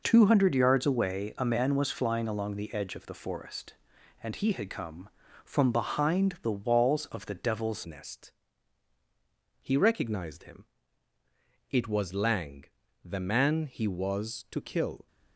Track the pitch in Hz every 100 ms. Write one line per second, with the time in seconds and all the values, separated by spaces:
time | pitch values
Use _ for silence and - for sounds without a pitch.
0 | - 233 196 214 190 135 127 131 147 123
1 | 95 95 104 - 123 117 131 139 143 -
2 | 120 113 113 104 104 101 104 107 98 95
3 | - 90 - 87 - - - _ _ _
4 | - _ 113 - 214 180 98 - 85 80
5 | 92 _ _ - - - 131 117 - -
6 | 151 180 196 - 117 101 110 120 123 151
7 | - 107 - 92 117 107 113 107 85 71
8 | - - - _ _ _ _ _ _ _
9 | _ _ _ _ _ _ - 139 202 226
10 | 117 104 82 78 - 73 - _ _ _
11 | _ _ _ _ _ _ _ 131 110 104
12 | 92 95 110 104 76 71 - _ _ _
13 | 87 95 92 113 139 160 151 - 110 90
14 | 95 101 110 - - 143 - 170 113 -
15 | - _ _